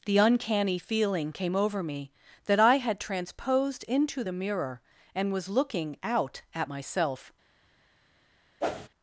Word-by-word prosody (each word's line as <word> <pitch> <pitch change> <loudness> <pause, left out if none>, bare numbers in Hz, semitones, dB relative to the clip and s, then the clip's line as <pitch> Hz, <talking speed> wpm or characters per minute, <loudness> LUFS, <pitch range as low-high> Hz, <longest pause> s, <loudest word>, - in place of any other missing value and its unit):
The 200 0 +4
uncanny 210 -4 +4
feeling 195 -6 0
came 180 +3 -3
over 200 0 +1
me 140 -4 -6 0.4
that 200 0 +4
I 235 +5 +9
had 230 -6 -1
transposed 255 +9 -1
into 275 +1 0
the 185 - -4
mirror 180 -9 -3 0.4
and 195 +1 0
was 190 0 -4
looking 195 - -1
out 230 - -1
at 160 -3 -3
myself. 140 0 -3
200 Hz, 125 wpm, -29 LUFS, 170-225 Hz, 0.4 s, I